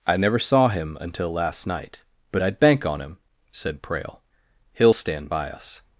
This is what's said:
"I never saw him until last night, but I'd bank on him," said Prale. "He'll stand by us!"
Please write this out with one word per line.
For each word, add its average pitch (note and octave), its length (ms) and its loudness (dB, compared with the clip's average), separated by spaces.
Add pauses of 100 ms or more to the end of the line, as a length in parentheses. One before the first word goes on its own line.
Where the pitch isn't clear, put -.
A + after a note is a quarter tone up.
"I F2+ 100 2
never G#2+ 220 2
saw C3 280 4
him D#2+ 320 -4
until F2 320 -6
last E2 360 -4
night, F2 340 -8 (300)
but F#2+ 120 0
I'd G2 180 -2
bank D3 260 6
on D2 160 -4
him," D2+ 160 -14 (340)
said - 300 -8
Prale. - 380 -8 (540)
"He'll A#2 200 6
stand D2+ 380 -2
by D2+ 220 -4
us!" - 320 -14 (180)